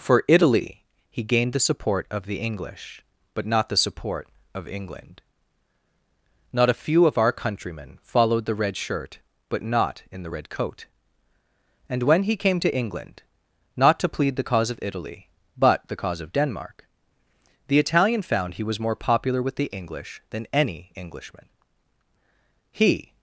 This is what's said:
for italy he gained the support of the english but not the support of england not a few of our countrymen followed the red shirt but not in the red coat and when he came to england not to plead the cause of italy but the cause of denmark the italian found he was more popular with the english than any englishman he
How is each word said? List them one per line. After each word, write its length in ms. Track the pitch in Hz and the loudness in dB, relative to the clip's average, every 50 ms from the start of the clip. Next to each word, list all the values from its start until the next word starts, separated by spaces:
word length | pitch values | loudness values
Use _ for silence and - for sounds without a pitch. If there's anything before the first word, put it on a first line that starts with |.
for 220 | - - 127 120 - | 4 4 4 4 6
italy 540 | - 160 175 180 143 117 101 - - - _ _ _ _ _ _ _ | 6 6 6 6 6 4 2 0 -2 -14 _ _ _ _ _ _ _
he 100 | _ - | _ -8
gained 320 | 110 110 120 117 120 123 120 | -2 0 2 2 2 0 0
the 140 | 139 - | -2 0
support 400 | - 147 _ - 117 101 92 - _ | 0 -2 _ 0 0 0 0 -2 _
of 160 | 107 104 92 | -6 -6 -6
the 140 | 98 101 - | -6 -6 -4
english 640 | 107 113 110 95 85 - 92 - - - - - _ _ _ _ _ _ _ | -4 -6 -6 -6 -8 -10 -10 -14 -16 -16 -18 -20 _ _ _ _ _ _ _
but 100 | - - | -6 -4
not 240 | 104 113 113 107 - | 0 0 0 0 0
the 80 | 104 | -2
support 500 | - - 104 - - - 110 90 76 - _ _ _ _ _ | -2 -2 -2 -6 -6 -6 -6 -6 -6 -8 _ _ _ _ _
of 160 | _ 98 82 | _ -10 -10
england 540 | 60 87 98 98 87 80 - - 76 90 - _ _ _ _ _ _ _ _ _ _ _ _ _ _ _ _ _ _ _ _ _ _ _ _ _ _ | -8 -10 -10 -10 -10 -12 -14 -14 -18 -20 -20 _ _ _ _ _ _ _ _ _ _ _ _ _ _ _ _ _ _ _ _ _ _ _ _ _ _
not 200 | - 120 123 120 | 2 2 4 4
a 100 | - - | 2 -2
few 240 | - - 156 170 175 | -2 2 4 6 6
of 140 | 156 - 120 | 6 4 4
our 120 | 110 120 | 2 2
countrymen 680 | - - - 117 104 - - 90 82 78 69 67 - - | 0 0 -6 -6 -6 -4 -10 -10 -10 -10 -14 -16 -18 -20
followed 460 | _ _ - 123 117 113 117 113 110 | _ _ 4 4 4 4 4 0 0
the 80 | 117 110 | -2 -2
red 200 | 104 107 101 101 | -2 -2 -2 -2
shirt 440 | - - - 101 82 69 - - - _ _ _ _ _ | -6 -6 -6 -6 -6 -6 -10 -16 -20 _ _ _ _ _
but 140 | _ 113 - | _ -6 -4
not 400 | - 110 117 117 101 73 - - - - | -2 0 0 0 0 0 -2 -12 -18 -14
in 140 | - 92 90 | -12 -10 -8
the 80 | 85 | -8
red 200 | 78 78 78 - | -8 -8 -10 -10
coat 360 | - - 123 82 - - - _ _ _ _ _ _ _ _ _ _ _ _ _ _ _ _ _ _ _ _ _ | -6 -4 -4 -4 -6 -12 -20 _ _ _ _ _ _ _ _ _ _ _ _ _ _ _ _ _ _ _ _ _
and 140 | 131 123 123 | -4 0 4
when 200 | 135 156 185 196 | 4 4 4 4
he 140 | 202 226 | 0 -2
came 240 | - - 196 185 - | 0 0 0 0 2
to 120 | - - - | 0 0 0
england 500 | 127 120 104 80 73 55 50 - - _ _ _ _ _ _ _ _ _ _ _ | 0 -4 -4 -6 -8 -10 -12 -18 -20 _ _ _ _ _ _ _ _ _ _ _
not 240 | 120 131 147 - - | 4 4 4 6 4
to 80 | - | -2
plead 300 | 165 - - 147 139 131 | -2 0 0 0 0 0
the 120 | - - - | -2 -2 2
cause 200 | 123 113 113 113 | 2 2 2 0
of 100 | 120 - | -2 -6
italy 460 | - 101 - 90 78 67 - 101 - _ _ _ _ _ _ | -6 -6 -6 -6 -8 -10 -12 -14 -18 _ _ _ _ _ _
but 280 | 123 135 127 98 - _ - | 4 4 4 4 4 _ -8
the 80 | 107 | -8
cause 240 | - - 95 87 82 | -4 -4 -4 -4 -4
of 100 | 80 85 | -8 -4
denmark 560 | - 135 147 147 104 71 - - _ - _ _ _ _ _ _ _ _ _ _ _ _ _ _ _ _ _ | 0 0 0 0 -2 -8 -10 -12 _ -20 _ _ _ _ _ _ _ _ _ _ _ _ _ _ _ _ _
the 120 | - 139 147 | 2 2 2
italian 420 | 147 - - 170 185 220 240 226 | 2 4 2 4 4 4 0 -2
found 320 | - - 120 98 92 87 85 | -2 -2 -2 -2 -2 -4 -6
he 160 | - 107 107 | -6 -4 -4
was 100 | 110 101 | -4 -2
more 160 | 113 113 113 | -2 -4 -4
popular 460 | _ - - 120 117 - 131 127 127 | _ 0 0 0 2 2 0 -2 0
with 160 | 123 131 - | -2 -2 -2
the 120 | - 143 - | -4 -4 -4
english 540 | - 95 90 80 78 73 - - - - _ _ | -6 -10 -10 -10 -10 -10 -10 -12 -16 -18 _ _
than 180 | - 110 113 - - | -8 -8 -8 -2 0
any 400 | 147 151 117 82 80 87 _ _ | 0 0 0 -2 -8 -14 _ _
englishman 540 | 90 90 85 73 67 - - - - - _ _ _ _ _ _ _ _ _ _ _ _ _ _ _ _ _ _ _ _ _ _ _ _ _ | -12 -12 -10 -12 -12 -14 -14 -20 -20 -20 _ _ _ _ _ _ _ _ _ _ _ _ _ _ _ _ _ _ _ _ _ _ _ _ _
he 440 | _ - 220 208 156 - - _ _ _ | _ 2 4 4 4 0 -4 _ _ _